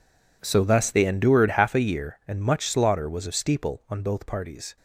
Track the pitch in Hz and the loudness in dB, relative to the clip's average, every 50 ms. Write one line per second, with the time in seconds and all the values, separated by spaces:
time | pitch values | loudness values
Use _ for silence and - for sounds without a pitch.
0 | _ _ _ _ _ _ _ _ - - - 104 95 98 110 113 - - - 107 | _ _ _ _ _ _ _ _ -8 0 2 2 4 4 2 2 2 2 2 2
1 | 98 95 95 92 98 123 135 123 113 107 - 101 104 - - 135 123 107 85 73 | 2 2 0 2 4 4 6 6 4 4 4 2 0 2 2 -2 0 0 -2 -4
2 | 71 73 - _ _ - 107 98 101 113 151 - - - - 131 117 110 101 87 | -6 -8 -12 _ _ -8 -6 -4 0 0 0 0 -2 -2 0 2 2 2 2 0
3 | 76 76 80 87 95 87 - - - - 147 139 - 76 69 - _ _ 104 101 | -2 -6 -6 -6 -8 -6 -6 -4 -2 -2 -2 -2 -2 -6 -6 -6 _ _ -8 -6
4 | 101 104 104 101 - - - 98 90 85 76 - - - - _ | -2 -4 -4 -4 -6 -8 -8 -6 -6 -8 -12 -14 -14 -16 -16 _